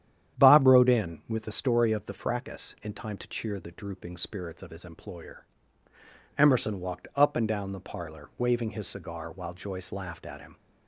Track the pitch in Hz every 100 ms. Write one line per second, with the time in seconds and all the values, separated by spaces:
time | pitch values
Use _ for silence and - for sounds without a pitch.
0 | _ _ _ - 135 147 131 127 127 120
1 | 87 82 - 110 107 - 131 120 117 107
2 | - 98 131 123 - - - - 113 104
3 | 110 104 - - 110 101 85 - 101 95
4 | 90 87 - 98 87 82 90 80 87 82
5 | - 87 78 71 _ _ _ _ _ _
6 | - - _ - 147 131 117 98 90 90
7 | - - 143 127 110 104 98 98 - 98
8 | 82 78 73 - 120 117 113 107 101 101
9 | 85 85 80 87 87 87 101 92 - 95
10 | 90 87 78 73 - - _ _